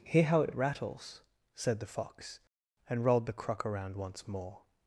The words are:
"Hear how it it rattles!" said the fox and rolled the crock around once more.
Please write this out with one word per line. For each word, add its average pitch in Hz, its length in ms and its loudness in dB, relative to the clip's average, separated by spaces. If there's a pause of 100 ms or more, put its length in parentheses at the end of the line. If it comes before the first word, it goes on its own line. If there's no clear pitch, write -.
"Hear 165 200 6
how 156 180 6
it - 100 0
it - 100 -6
rattles!" - 680 -4 (320)
said 113 260 0
the 104 60 -6
fox - 540 -10 (480)
and 120 160 -2
rolled 120 220 6
the 113 60 -4
crock - 320 -4
around 98 320 -4
once 95 300 -8
more. 92 360 -8 (240)